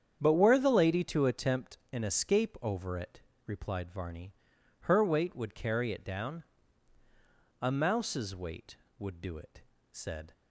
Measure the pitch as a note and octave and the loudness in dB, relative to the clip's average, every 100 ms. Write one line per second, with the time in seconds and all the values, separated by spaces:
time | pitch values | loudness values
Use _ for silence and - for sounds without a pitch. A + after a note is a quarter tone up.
0 | _ _ D3 D#3+ G#3 C4 C4+ A#3 E3 F3 | _ _ 2 6 6 6 6 6 6 4
1 | E3+ D#3 C3 - C#3 C3 - - _ B2 | 0 2 2 2 0 -2 -4 -20 _ -4
2 | G#2+ - - G3+ A3 - A2+ F#2+ F#2 F2+ | -2 -2 2 2 2 -4 -4 -4 -4 -6
3 | F2 - _ _ - G#2 - F#2 F2 F#2 | -8 -14 _ _ -10 -8 -4 -6 -6 -8
4 | E2+ E2+ F#2 _ _ _ _ _ - F#3+ | -8 -8 -14 _ _ _ _ _ 2 2
5 | G#3 D3+ F3+ - G#2+ - A2+ A2+ B2 G2 | 4 0 0 -4 -8 -6 -2 -2 -2 -6
6 | - F#2+ A#2 E3 - _ _ _ _ _ | -6 -6 -6 -8 -16 _ _ _ _ _
7 | _ _ _ _ _ _ B2+ C#3 D#3+ A#3 | _ _ _ _ _ _ -4 0 0 0
8 | - D3 G2+ F#2 F2 F2 - - _ _ | -2 -6 -6 -6 -8 -8 -14 -20 _ _
9 | G2+ E2+ F2+ D#2 - - - _ _ - | -10 -6 -8 -8 -14 -20 -20 _ _ -12
10 | - D#2+ D#2+ _ _ | -8 -8 -12 _ _